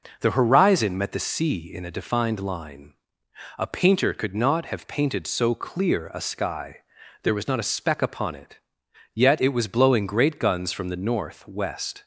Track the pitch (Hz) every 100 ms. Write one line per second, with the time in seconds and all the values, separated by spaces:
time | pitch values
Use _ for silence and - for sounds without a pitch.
0 | - - 117 131 120 135 196 190 107 92
1 | 101 95 - - 160 95 85 90 87 90
2 | - 120 117 104 98 87 78 71 73 _
3 | _ _ _ - - - 98 - 180 190
4 | 104 80 104 98 123 165 - 95 - -
5 | 143 101 - - 120 120 - 170 196 92
6 | 82 - - - 95 78 71 - _ _
7 | - - - 104 107 127 - - - 151
8 | 127 - 95 73 73 - _ _ _ -
9 | _ - 127 156 135 123 110 117 131 120
10 | 98 101 147 151 110 90 90 - 92 90
11 | 104 117 78 - - 98 95 - - -